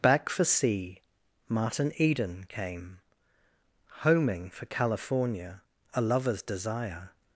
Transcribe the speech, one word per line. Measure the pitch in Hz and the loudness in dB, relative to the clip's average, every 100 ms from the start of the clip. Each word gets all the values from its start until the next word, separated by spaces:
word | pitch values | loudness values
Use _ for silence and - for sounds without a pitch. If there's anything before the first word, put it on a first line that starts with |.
Back | 127 147 - | 6 6 2
for | - | 0
sea | 175 - 127 101 90 92 _ _ _ _ _ | 2 4 2 0 -4 -12 _ _ _ _ _
Martin | 113 113 - 143 | -2 0 0 -2
Eden | - 156 143 95 92 92 | 2 2 2 -2 -6 -10
came, | - 92 87 90 90 _ _ _ _ _ _ _ _ _ - | -6 -6 -6 -12 -18 _ _ _ _ _ _ _ _ _ -2
homing | 151 165 139 90 90 | 4 4 4 0 -8
for | - | -12
California | - - 120 104 - 131 123 101 90 95 _ _ _ | -10 -2 0 0 -2 0 0 -4 -8 -14 _ _ _
a | - | -2
lover's | 113 127 131 101 | 0 2 0 -4
desire. | - 98 107 117 113 85 92 _ _ | -4 -6 -4 -4 -6 -8 -14 _ _